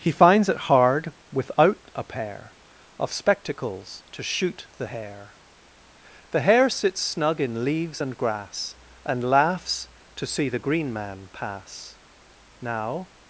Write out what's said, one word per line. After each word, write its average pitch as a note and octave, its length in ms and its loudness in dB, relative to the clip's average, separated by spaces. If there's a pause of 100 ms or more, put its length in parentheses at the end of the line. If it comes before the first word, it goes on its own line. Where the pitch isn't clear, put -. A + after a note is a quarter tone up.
He - 80 0
finds F#3 400 8
it - 160 -4
hard, C3+ 460 4 (200)
without D3+ 600 2
a - 100 -6
pair G#2 500 -10 (460)
Of C3+ 140 -4
spectacles, A#2+ 880 -4 (100)
to - 120 -12
shoot - 420 -4 (140)
the B2 80 -6
hare. G2+ 460 -12 (1000)
The D#3 80 2
hare A3+ 300 6
sits - 320 -2
snug D#3 400 -2
in A#2+ 240 -2
leaves D#3+ 360 -4
and C3+ 160 -4
grass, G#2+ 600 -6 (320)
And B2 240 -2
laughs D#3 580 0 (280)
to C#3 100 -6
see C#3 240 -2
the A#2+ 80 -4
green C#3+ 340 -2
man G2 400 -10
pass. - 640 -12 (640)
Now A#2+ 480 -6 (220)